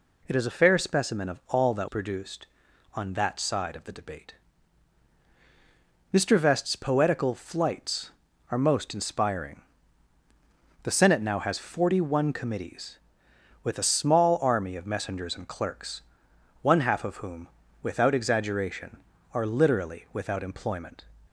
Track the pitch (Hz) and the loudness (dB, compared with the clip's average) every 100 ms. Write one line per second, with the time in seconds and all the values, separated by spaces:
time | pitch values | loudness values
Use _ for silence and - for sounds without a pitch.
0 | _ _ - 131 117 - 175 185 - 151 | _ _ -4 -2 -2 4 6 6 2 -2
1 | 127 107 92 87 - 127 127 104 95 110 | -2 -4 -6 -8 -2 2 2 2 -2 -4
2 | 101 95 95 - - _ _ _ _ - | -4 -6 -6 -16 -18 _ _ _ _ -8
3 | 98 95 101 - - 104 87 80 - - | -6 0 -2 -2 -4 -2 -4 -8 -14 -14
4 | - - - - _ _ _ _ _ _ | -14 -14 -16 -20 _ _ _ _ _ _
5 | _ _ _ _ _ _ _ _ _ _ | _ _ _ _ _ _ _ _ _ _
6 | _ 190 - 202 151 135 - - - 131 | _ 2 4 4 6 2 0 -6 0 2
7 | 165 160 135 117 - 165 160 101 - - | 4 2 0 -2 -8 -2 -2 -2 -6 -8
8 | - _ _ _ _ 123 143 127 - 104 | -10 _ _ _ _ 0 2 2 -2 -8
9 | - - 104 92 73 - _ _ _ _ | -6 0 0 0 -8 -14 _ _ _ _
10 | _ _ _ _ _ _ _ _ - - | _ _ _ _ _ _ _ _ -4 4
11 | 190 143 107 101 101 95 - - 175 185 | 6 6 2 -2 -2 -6 -8 0 2 2
12 | 151 147 151 - 123 104 90 - - - | 2 0 0 -2 -4 -6 -8 -12 -16 -18
13 | _ _ _ _ _ - 156 - - - | _ _ _ _ _ -8 -6 -2 -2 0
14 | 147 160 170 170 135 117 95 90 92 104 | 4 4 4 4 2 0 -2 -8 -6 -6
15 | - 95 87 - 87 - 101 - - - | -4 -6 -8 -10 -12 -6 -6 -6 -14 -14
16 | - _ _ _ _ _ 135 170 123 107 | -18 _ _ _ _ _ 2 4 4 0
17 | 104 - 95 85 87 _ _ _ 110 - | -4 -8 -10 -10 -16 _ _ _ -6 2
18 | 123 139 113 113 104 101 95 - 90 - | 2 4 2 0 0 -2 -4 -6 -14 -20
19 | _ _ _ 123 110 120 156 113 82 82 | _ _ _ -4 -2 4 4 4 -2 -10
20 | - 107 95 98 92 - 117 92 82 - | -8 -8 -4 -4 -4 -6 -4 -4 -8 -18
21 | - - - | -20 -20 -20